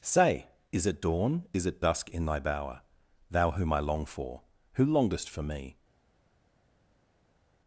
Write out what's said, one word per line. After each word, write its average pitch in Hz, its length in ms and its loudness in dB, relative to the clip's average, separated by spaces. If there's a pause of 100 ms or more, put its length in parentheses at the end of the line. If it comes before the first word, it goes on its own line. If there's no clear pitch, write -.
"Say, 160 440 4 (240)
is 90 160 0
it 87 160 -2
dawn, 104 420 2 (100)
is 90 120 0
it - 160 -2
dusk - 320 0
in 85 160 -2
thy 76 120 0
Bower, 71 440 -4 (480)
Thou 87 220 4
whom 87 200 0
I 73 60 2
long 73 260 -2
for, 64 380 -10 (300)
who 131 120 2
longest 131 420 0
for - 140 -8
me? 71 380 -8 (1900)